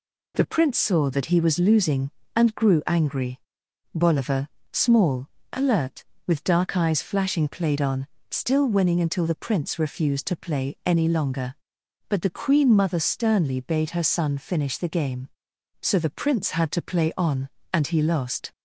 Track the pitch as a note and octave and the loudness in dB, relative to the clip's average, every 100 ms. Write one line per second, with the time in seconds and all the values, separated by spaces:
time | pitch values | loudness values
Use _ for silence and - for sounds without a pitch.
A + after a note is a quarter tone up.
0 | _ _ _ - E3+ - D#4+ - - F3 | _ _ _ -2 0 2 0 0 0 2
1 | C#3 C#3 C#3 E3+ E3 D#3 F3+ A3 E3+ C3+ | 2 -2 0 2 2 2 4 4 2 -2
2 | C#3 - - - A#3 - A3 D#3+ D3+ E3+ | -2 -8 -6 0 0 2 2 2 2 0
3 | D3+ C3+ B2+ B2+ _ _ _ _ _ D#3+ | 0 -2 -6 -8 _ _ _ _ _ 0
4 | F3 D3 B2+ C3+ C#3+ - - - - A#3 | 2 2 0 -2 -2 -12 -10 -4 2 4
5 | E3+ B2+ C3 - - - C#4 G3 C3 - | 4 0 -6 -18 -12 -4 0 0 -2 -8
6 | - - - D#3+ - E3+ F3+ F#3 E3 D#3 | -20 -12 -4 -2 2 0 2 0 0 0
7 | - G3 F#3+ - D3+ - D#3+ C#3+ C#3 C3+ | -2 -2 -2 -2 -2 -2 -2 0 -2 -2
8 | C#3 - - - - C#4 C#4 G3+ F3+ F3 | -6 -14 -12 -10 -2 0 2 2 2 2
9 | E3+ - E3 D#3+ - G3 - - D#3 - | 0 0 -2 -4 -2 -2 -2 -4 -4 0
10 | D3+ C#3 - F3+ - C#3 C3+ - - E3+ | -2 -2 -4 -6 -4 -2 -4 -4 0 2
11 | E3 E3 C#3 C3 B2+ - _ _ _ _ | 2 0 -2 -2 -6 -8 _ _ _ _
12 | _ G3 F#3 - - C#4+ C#4 G#3 G3 E3+ | _ -2 -2 -4 0 2 6 4 4 0
13 | - - A3+ G#3+ C#3+ B2+ - D#3 D#3 E3+ | -4 -2 0 2 0 -2 -2 -2 0 -2
14 | E3 - D3+ C#3+ - E3 C#3+ - E3+ E3+ | -2 -2 -2 -2 -2 -2 -2 -4 -2 -2
15 | C#3 B2+ C3 _ _ _ _ _ - F#3 | -2 -4 -10 _ _ _ _ _ -2 0
16 | D3+ - C#4+ A#3+ - D#3+ D#3+ - - F3+ | 0 -2 -2 0 -2 -2 -2 -2 -2 0
17 | D#3+ - E3+ C3+ C3+ _ - E3+ D3 E3 | 0 0 -2 -2 -6 _ -4 -2 0 0
18 | D#3 D#3+ B2 - - _ | 2 0 -4 -8 -12 _